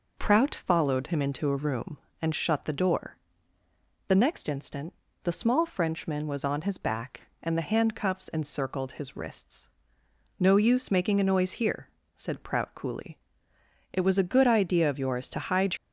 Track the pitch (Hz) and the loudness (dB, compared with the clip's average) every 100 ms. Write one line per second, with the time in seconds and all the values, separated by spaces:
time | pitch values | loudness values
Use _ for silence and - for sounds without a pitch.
0 | _ _ - 208 277 - - 170 143 131 | _ _ 4 4 4 -2 2 2 4 2
1 | 131 156 143 139 147 139 147 123 - 143 | 0 0 0 0 0 0 0 -2 -6 -12
2 | _ _ 160 151 - 151 - 143 185 156 | _ _ -2 0 0 0 -2 0 2 0
3 | - - _ _ _ _ _ _ _ _ | -2 -18 _ _ _ _ _ _ _ _
4 | _ 185 262 - - 139 - 143 143 _ | _ 0 0 -2 -8 -8 -8 -10 -10 _
5 | _ _ - - 226 269 330 - 165 160 | _ _ -6 -2 0 0 -2 -2 -2 -2
6 | - 151 151 139 143 147 175 190 - 110 | -6 -4 -4 -4 -2 -2 -4 -4 -4 -4
7 | 123 - - _ 165 165 151 220 226 220 | -8 -16 -20 _ -4 -2 0 2 2 0
8 | 196 185 - 160 151 - 135 139 135 - | -4 -4 -4 -4 -4 -4 -4 -4 -6 -6
9 | 139 - 82 - - - - _ _ _ | -8 -8 -10 -12 -12 -12 -12 _ _ _
10 | _ _ _ _ 185 196 214 247 - 185 | _ _ _ _ 4 6 6 2 2 0
11 | 180 202 190 190 185 - 226 - - _ | 2 2 2 2 0 0 -2 -2 -10 _
12 | _ - - 143 - 127 113 - 131 117 | _ -10 -6 -6 -4 -4 -4 -6 -6 -6
13 | - - _ _ _ _ _ _ _ - | -8 -16 _ _ _ _ _ _ _ 0
14 | 180 190 180 254 254 226 185 170 156 143 | 2 2 4 4 6 4 4 4 2 2
15 | 131 123 - 156 - 185 190 - _ | -2 -2 -4 -8 -2 0 0 -2 _